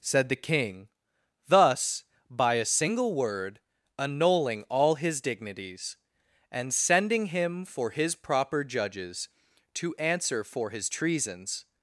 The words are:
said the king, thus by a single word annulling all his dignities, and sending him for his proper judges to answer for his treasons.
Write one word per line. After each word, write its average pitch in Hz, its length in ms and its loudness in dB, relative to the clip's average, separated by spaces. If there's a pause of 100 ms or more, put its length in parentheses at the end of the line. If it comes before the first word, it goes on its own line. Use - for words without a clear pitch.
said 135 260 2
the 131 80 0
king, 110 540 -2 (580)
thus 160 560 4 (260)
by 120 260 2
a 113 100 2
single 226 480 0
word 104 460 -2 (380)
annulling 143 640 2
all 143 320 4
his 147 260 -2
dignities, 98 800 -6 (540)
and 127 220 -4
sending 208 540 2
him 175 380 -4
for 120 280 -4
his 160 240 -2
proper 143 480 0
judges 101 680 -6 (440)
to 170 240 -6
answer 160 480 -2
for 110 260 -6
his 104 180 -6
treasons. 120 760 -4 (180)